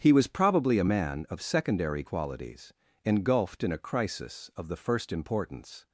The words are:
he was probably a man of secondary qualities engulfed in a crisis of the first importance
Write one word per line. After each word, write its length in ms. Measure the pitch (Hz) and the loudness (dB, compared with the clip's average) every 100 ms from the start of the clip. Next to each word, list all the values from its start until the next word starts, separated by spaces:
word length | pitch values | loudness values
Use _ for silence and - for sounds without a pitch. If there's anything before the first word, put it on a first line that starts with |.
he 120 | 151 | 8
was 120 | 139 | 6
probably 540 | 127 - 190 185 131 110 | 4 2 4 4 4 4
a 120 | 92 | 4
man 380 | 104 76 69 - | 2 0 -4 -8
of 120 | - | -10
secondary 640 | - 160 - 95 80 73 | -2 -2 0 -2 -2 -4
qualities 720 | 71 87 73 65 62 57 - _ _ _ | -4 -4 -4 -6 -12 -14 -20 _ _ _
engulfed 580 | 110 104 95 127 95 - | 0 0 2 0 -2 -4
in 80 | 107 | -4
a 60 | 78 | -4
crisis 760 | - 127 104 - 58 - - - | -4 -4 -4 -6 -12 -14 -16 -12
of 100 | 82 | -10
the 80 | |
first 380 | 85 - 120 - | -8 -2 -4 -2
importance 720 | 85 78 110 87 65 - - _ | -8 -4 -6 -6 -12 -16 -20 _